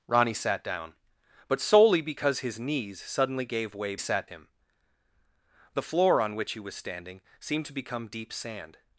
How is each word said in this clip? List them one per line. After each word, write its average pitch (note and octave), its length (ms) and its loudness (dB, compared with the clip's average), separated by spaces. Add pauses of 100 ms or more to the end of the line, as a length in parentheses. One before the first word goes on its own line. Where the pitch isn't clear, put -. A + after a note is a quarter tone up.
Ronnie A#2+ 260 4
sat G#2 300 -2
down; E2 320 -8 (520)
but C3 140 0
solely G#3+ 400 8
because C#3+ 380 -2
his A2 200 -6
knees A#2+ 420 -4
suddenly C3 440 -2
gave A2+ 300 -4
way G2+ 220 -4
sat G2+ 300 -2
him. D#2+ 220 -18 (1200)
The C#3 80 -2
floor E3+ 400 4
on G#2 140 -2
which G#2+ 180 -4
he A2 60 -10
was G2 160 -10
standing F2+ 460 -12 (180)
seemed D3+ 260 -4
to D3 80 -14
become A#2+ 340 -8
deep A2 240 -10
sand. F#2 460 -12 (220)